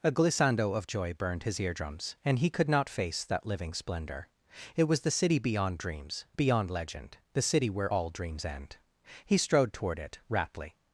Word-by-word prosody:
A 160 - +5
glissando 135 -9 +4
of 105 -5 -3
joy 90 -6 -3
burned 90 0 -4
his 110 -3 -2
eardrums, 85 -4 -4
and 135 -3 +3
he 175 - +4
could 165 -1 +1
not 145 -2 +3
face 85 -4 -2
that - - -3
living 95 -6 -5
splendor. 80 -1 -6 0.5
It 165 - +5
was 160 -4 +3
the 155 - +1
city 170 +1 +4
beyond 100 -9 0
dreams, 75 -4 -7
beyond 120 -10 +3
legend, 85 -5 -7
the - - +2
city 125 - +4
where 100 0 -1
all 90 -5 0
dreams 80 -3 -7
end. 70 -1 -9 0.5
He 200 - +4
strode 140 - +4
toward - - -4
it, - - -11
raptly. - - -3
100 Hz, 185 wpm, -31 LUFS, 85-140 Hz, 0.5 s, A